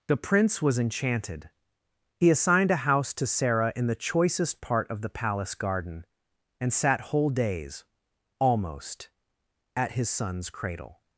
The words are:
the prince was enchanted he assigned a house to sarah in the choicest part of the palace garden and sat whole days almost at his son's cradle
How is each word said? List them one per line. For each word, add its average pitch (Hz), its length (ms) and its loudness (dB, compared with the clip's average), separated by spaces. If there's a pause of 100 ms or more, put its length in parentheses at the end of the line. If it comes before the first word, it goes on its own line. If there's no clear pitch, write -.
the 147 100 2
prince 214 440 2
was 135 180 2
enchanted 117 680 -4 (680)
he 170 120 6
assigned 180 420 4
a 139 160 0
house 139 260 2
to - 140 -2
sarah 113 480 2
in 123 120 0
the 117 80 0
choicest - 680 0
part - 280 0
of 104 120 -4
the 110 80 -4
palace 101 460 -4
garden 90 500 -4 (540)
and 123 140 0
sat - 360 0
whole 151 200 2
days 98 560 -4 (540)
almost 104 680 -2 (680)
at 127 180 -2
his 117 160 -2
son's 90 400 -6
cradle 82 520 -10 (180)